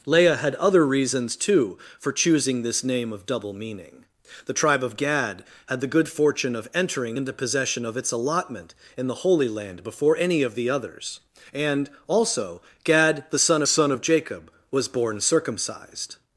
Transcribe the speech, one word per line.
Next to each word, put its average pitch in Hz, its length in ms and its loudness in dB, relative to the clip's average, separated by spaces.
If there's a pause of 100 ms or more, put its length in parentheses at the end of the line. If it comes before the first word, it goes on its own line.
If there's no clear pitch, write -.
Leah 160 300 6
had 139 180 0
other 180 300 4
reasons, 131 500 0
too, 127 420 2 (220)
for 143 120 -4
choosing 135 520 0
this 117 200 -2
name 123 300 -4
of 101 140 -12
double 107 260 -6
meaning. 98 520 -12 (420)
The - 60 -6
tribe 143 300 2
of 110 140 -6
Gad 135 460 -2 (240)
had 131 140 -4
the 135 60 -4
good 156 220 2
fortune 139 460 0
of 113 180 -8
entering 135 460 -2
into 135 160 -4
possession 127 520 -2
of 113 120 -6
its 127 160 -4
allotment 123 640 -4 (220)
in 127 100 -4
the 123 140 -6
Holy 165 280 4
Land 104 340 -8
before 147 340 2
any 175 260 2
of 113 120 0
the 117 140 -2
others, 123 500 -6 (340)
and, 143 360 -2 (180)
also, 117 540 0 (240)
Gad 156 460 4
the 143 80 0
son 156 280 4
son 147 260 4
of 127 100 -2
Jacob 104 500 0 (200)
was 131 160 0
born 110 340 -2
circumcised. - 960 -4 (180)